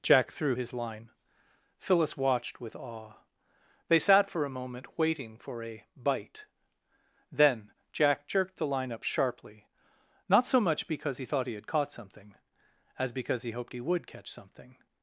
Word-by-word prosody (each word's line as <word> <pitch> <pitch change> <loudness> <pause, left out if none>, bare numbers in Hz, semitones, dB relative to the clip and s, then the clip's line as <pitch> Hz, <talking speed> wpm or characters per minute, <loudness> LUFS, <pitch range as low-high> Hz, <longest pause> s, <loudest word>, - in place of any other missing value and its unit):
Jack 130 - +6
threw 145 -5 0
his 125 0 -3
line 115 -2 -6 0.7
Phyllis 170 -6 +2
watched 130 -3 0
with 115 -2 -9
awe. 110 -3 -10 0.7
They 165 - +7
sat 200 +2 +7
for 155 -6 -1
a - - -4
moment 125 +2 -9
waiting 145 -9 0
for 120 -1 -8
a 115 -1 -10
"bite." 140 - -3 0.9
Then 130 -8 +4 0.2
Jack 145 -1 +3
jerked 190 -1 0
the 155 - -1
line 130 -2 -2
up 115 - -8
sharply, 110 -4 -2 0.6
not 245 - +7
so 255 0 +6
much 165 -7 +1
because 145 -4 -3
he 130 - -5
thought 130 -1 -1
he 120 - -4
had 105 - -12
caught 145 -2 0
something, 105 -5 -10 0.6
as 130 -2 -1
because 125 -2 -2
he 120 -2 -4
hoped 120 +1 -7
he 125 - -6
would 175 +6 -1
catch - - -8
something. - - -10
130 Hz, 170 wpm, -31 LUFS, 120-155 Hz, 0.9 s, They